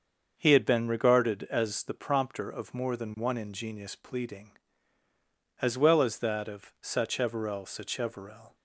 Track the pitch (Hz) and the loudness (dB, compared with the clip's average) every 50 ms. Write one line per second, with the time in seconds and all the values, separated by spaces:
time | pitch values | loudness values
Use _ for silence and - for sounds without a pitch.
0 | _ _ _ _ _ _ _ _ - 151 147 135 110 131 123 117 117 117 117 117 | _ _ _ _ _ _ _ _ 6 8 8 8 8 6 2 2 2 0 -2 4
1 | - 123 123 127 117 117 104 98 - - - 123 113 107 101 - - - 110 _ | 6 6 6 6 4 2 -2 -2 -6 -4 0 0 0 0 -4 -8 -8 -8 -10 _
2 | - - 143 139 131 120 - - 98 113 - 135 107 - - 123 127 127 123 113 | -2 0 0 0 0 -2 -6 -8 -6 -6 -6 -8 -10 -8 -8 -6 -4 -4 -4 -4
3 | 117 107 107 107 113 123 127 117 107 104 98 - 117 110 110 104 101 98 - _ | -6 -10 -8 -4 -4 -4 -4 -4 -6 -8 -10 -10 -10 -10 -10 -10 -12 -14 -14 _
4 | - - - 127 123 113 104 98 104 107 _ _ _ _ _ _ _ _ _ _ | -14 -10 -8 -8 -6 -8 -10 -16 -16 -20 _ _ _ _ _ _ _ _ _ _
5 | _ _ _ _ _ _ _ _ _ _ _ _ - 123 117 127 143 156 165 156 | _ _ _ _ _ _ _ _ _ _ _ _ -2 -2 0 4 4 6 6 6
6 | 135 117 - - - 113 107 107 104 107 104 101 - - _ _ - - - - | 4 0 0 -2 -2 -2 -2 -2 -6 -8 -10 -12 -16 -20 _ _ -12 -4 -2 -2
7 | 113 - - - 127 113 117 113 110 107 101 98 95 - - - 104 - - - | -2 -2 -2 -2 -2 -2 -2 -4 -4 -4 -4 -6 -8 -12 -12 -12 -10 -10 -6 -6
8 | 120 113 - 101 98 101 107 110 113 - _ _ | -6 -6 -6 -10 -14 -14 -16 -20 -20 -20 _ _